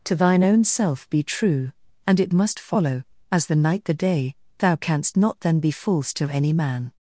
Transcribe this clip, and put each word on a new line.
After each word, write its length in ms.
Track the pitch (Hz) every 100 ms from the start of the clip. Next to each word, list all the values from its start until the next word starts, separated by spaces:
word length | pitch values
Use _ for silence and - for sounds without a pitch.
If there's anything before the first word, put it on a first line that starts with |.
"To 100 | -
thine 280 | 160 180 185
own 200 | 185 220
self 460 | 220 - 196 135 -
be 140 | 151
true, 480 | 147 - 214 139 131 - - _ -
And 120 | 190
it 140 | 185
must 260 | 175 214 -
follow, 440 | - 175 151 131 - - -
as 160 | -
the 100 | -
night 300 | 151 156 190
the 80 | -
day, 420 | 156 185 165 131 - - _
Thou 180 | 185 160
canst 400 | - 151 - 190
not 240 | 214 -
then 180 | 170 160
be 120 | 156
false 420 | - - 170 131
to 140 | - 147
any 240 | 139 147
man." 400 | 160 143 127 123 _ _